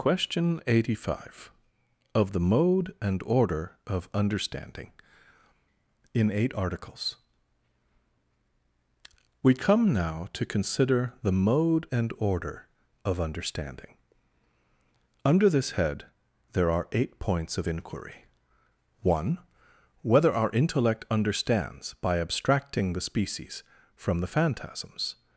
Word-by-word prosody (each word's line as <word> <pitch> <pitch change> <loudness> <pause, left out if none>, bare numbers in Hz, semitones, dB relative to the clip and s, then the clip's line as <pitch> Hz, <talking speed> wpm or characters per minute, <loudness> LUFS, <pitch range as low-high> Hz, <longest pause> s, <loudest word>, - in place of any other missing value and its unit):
QUESTION 170 -2 +1
eighty 115 -2 +1
five - - -18 0.6
OF 105 -3 +3
THE 95 - -1
MODE 175 - +3
AND 95 -4 -1
ORDER 95 -8 +1
OF 90 -3 -4
UNDERSTANDING 100 -1 -3 1.2
(In 110 -3 +3
Eight 110 +5 0
Articles) 90 -4 -5 2.3
We 130 - +8
come 200 - +4
now 85 - -2
to - - -3
consider 125 +4 +1
the 100 -5 +1
mode 155 - +3
and 120 -1 0
order 90 -8 -3 0.3
of 95 -2 -1
understanding. 75 -4 -6 1.3
Under 185 +9 +7
this 140 -7 +1
head - - -2 0.5
there 85 -2 +3
are 85 +1 -1
eight - - -1
points 85 -2 -2
of - - -3
inquiry: 80 -6 -8 0.7
one, - - +1 0.6
Whether - - +6
our 110 -1 +1
intellect 120 -3 +2
understands 105 -2 0
by 90 -2 -1
abstracting 115 - 0
the 90 - -5
species 105 0 -4 0.3
from 85 - -2
the 90 - -3
phantasms? 155 -6 -2
110 Hz, 105 wpm, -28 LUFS, 90-135 Hz, 2.3 s, We